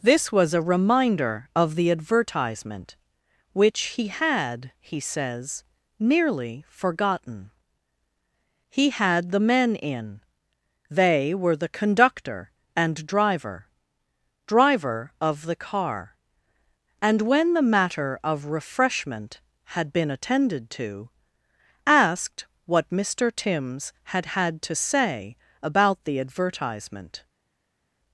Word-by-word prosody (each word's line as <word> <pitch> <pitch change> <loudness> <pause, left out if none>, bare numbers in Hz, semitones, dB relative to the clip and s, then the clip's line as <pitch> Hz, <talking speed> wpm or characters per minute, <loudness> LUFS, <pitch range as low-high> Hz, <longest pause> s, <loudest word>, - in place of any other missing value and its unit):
This 270 +8 +5
was 180 -5 +3
a 170 - +2
reminder 180 - +2
of 165 -2 +2
the 175 0 +2
advertisement, 125 - -2 0.6
which 205 +3 +2
he 235 -3 -3
had, 130 - -2
he 155 - -9
says, 135 -2 -6 0.4
nearly 220 - +1
forgotten. 170 - -4 1.2
He 275 +1 +2
had 180 -8 +1
the 200 +2 +1
men 240 +1 +3
in 115 - -8 0.7
they 160 -2 +3
were 175 -4 +1
the 170 +2 -5
conductor 215 +7 +2 0.2
and 160 -2 -1
driver 160 - -1 0.8
driver 210 - +3
of 155 -1 -2
the 170 0 -3
car 170 - -6 0.9
and 215 +1 +3
when 295 +9 +3
the 330 - +2
matter 180 - +2
of 155 -2 -3
refreshment 145 - -2 0.3
had 165 -4 -3
been 165 -1 0
attended 150 - -1
to, 105 -3 -10 0.8
asked 260 - +4 0.2
what 170 0 +1
Mister 205 +5 -1
Timms 140 - -4 0.2
had 180 -3 -1
had 170 -3 -2
to 165 - -5
say 140 - 0 0.2
about 195 +4 +3
the 145 -4 -3
advertisement. 120 - -7
170 Hz, 105 wpm, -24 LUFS, 135-210 Hz, 1.2 s, This